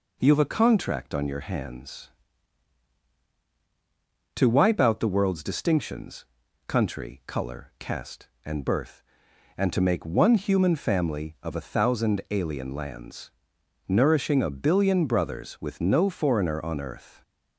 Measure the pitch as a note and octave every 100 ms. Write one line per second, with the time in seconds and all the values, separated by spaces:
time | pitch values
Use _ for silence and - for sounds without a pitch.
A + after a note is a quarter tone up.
0 | _ _ C3 D3 C#3 - A#3 A3 - C#2
1 | - D2+ C#2+ C#2 D2 E2+ C2+ B1 C#2 -
2 | - _ _ _ _ _ _ _ _ _
3 | _ _ _ _ _ _ _ _ _ _
4 | _ _ _ - B2 A#2+ G3 A3 B2 G#2+
5 | A2 F#2+ G2 E2+ F#2+ - - D#3+ - A1+
6 | G#1 - - _ _ _ - B2+ G#2 -
7 | A#1+ B1+ - - B1+ B1 - _ - C#2+
8 | - - - _ - D2+ C#2 F2 B1 -
9 | _ _ _ _ _ - F#2+ - F#2 F2
10 | E2 F#2+ F#3+ A3 - F#3+ F#3 D#3 - F#2+
11 | E2+ D2+ D#2 - E2 D#2 - A2+ A2+ A#2+
12 | A2 G2+ - G2+ E2 C#2+ C2 C#2 C#2+ A#1
13 | A1+ - - _ _ _ _ _ - -
14 | C#3+ D#3 - C#3+ E2+ C#2 C3+ F#3+ G3 F#3
15 | C#3+ A2+ D2 A#1+ A1+ - D2+ - F2 C3+
16 | G3 - D3 A2+ F2 D#2 E2 D2+ C#2 A#1
17 | - - _ _ _